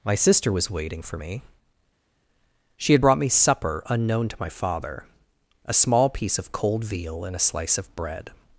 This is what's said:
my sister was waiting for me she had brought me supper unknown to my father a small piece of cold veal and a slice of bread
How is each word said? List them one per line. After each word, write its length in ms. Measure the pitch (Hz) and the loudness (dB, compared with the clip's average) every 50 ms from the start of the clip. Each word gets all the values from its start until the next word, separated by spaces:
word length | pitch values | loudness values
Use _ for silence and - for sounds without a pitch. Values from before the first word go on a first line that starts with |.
| _ | _
my 120 | 101 104 | 0 0
sister 360 | - - 190 202 - - 120 | 4 4 4 4 4 2 2
was 220 | 95 90 - - | 0 0 -2 -2
waiting 300 | 98 78 78 76 - 80 | -4 -6 -6 -6 -8 -10
for 160 | - - - | -8 -10 -10
me 280 | 82 78 82 95 127 - - _ _ _ _ _ _ _ _ _ _ _ _ _ _ _ _ _ _ _ _ _ _ _ _ _ | -8 -8 -8 -10 -10 -12 -16 _ _ _ _ _ _ _ _ _ _ _ _ _ _ _ _ _ _ _ _ _ _ _ _ _
she 160 | _ - - | _ 2 4
had 100 | 151 135 | 4 6
brought 200 | 135 139 135 147 | 8 6 4 4
me 100 | 147 131 | 2 0
supper 540 | - - - 147 135 - - 82 78 78 - | 2 4 4 4 2 0 -2 -4 -4 -6 -4
unknown 420 | - 120 117 113 110 110 113 117 107 | -2 -2 0 2 2 0 0 0 -2
to 80 | - - | -4 -6
my 100 | - 92 | -8 -8
father 560 | - - - 92 85 82 76 76 67 - - _ _ _ _ _ _ _ _ _ _ _ _ | -6 -4 -2 -2 -2 -4 -6 -8 -10 -12 -14 _ _ _ _ _ _ _ _ _ _ _ _
a 60 | - 120 | -2 0
small 360 | - - 127 117 120 131 139 | 2 2 4 4 4 4 4
piece 300 | - - 113 95 - - | 2 -2 -4 -2 -2 -4
of 120 | 95 - | -6 -6
cold 320 | - - - 104 107 113 113 | -6 -2 0 0 0 0 -2
veal 420 | 104 104 90 85 82 80 82 87 | -4 -6 -6 -6 -8 -8 -8 -8
and 100 | 92 92 | -6 -4
a 100 | 87 - | -2 -2
slice 320 | - - 78 82 - - | -2 -2 -4 -2 -2 -2
of 180 | - 98 - _ | -4 -4 -8 _
bread 360 | - 82 78 - - - - - - _ _ - | -8 -6 -6 -8 -10 -12 -14 -18 -20 _ _ -20